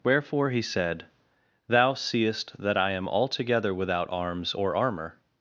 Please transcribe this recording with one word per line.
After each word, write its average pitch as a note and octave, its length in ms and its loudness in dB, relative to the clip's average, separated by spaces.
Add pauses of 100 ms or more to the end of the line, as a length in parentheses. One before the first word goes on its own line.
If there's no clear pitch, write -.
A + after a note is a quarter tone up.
Wherefore C#3 460 2
he A#2+ 140 0
said, E2+ 420 -2 (600)
"Thou B2 260 6
seest - 640 -2
that G2+ 180 0
I G2 140 2
am F#2+ 180 -2
altogether A#2 640 0
without F2+ 380 0
arms F2 460 -4
or F#2+ 240 -2
armor." F#2+ 420 -2 (220)